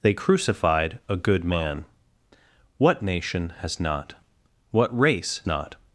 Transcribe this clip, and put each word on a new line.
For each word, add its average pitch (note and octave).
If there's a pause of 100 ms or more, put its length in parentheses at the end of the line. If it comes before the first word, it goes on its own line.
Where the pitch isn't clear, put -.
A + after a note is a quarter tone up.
They G#2
crucified E2
a G2+
good F2
man. D#2+ (920)
What D#3
nation F2
has -
not? D2+ (580)
What A#2
race C3
not? D2+ (200)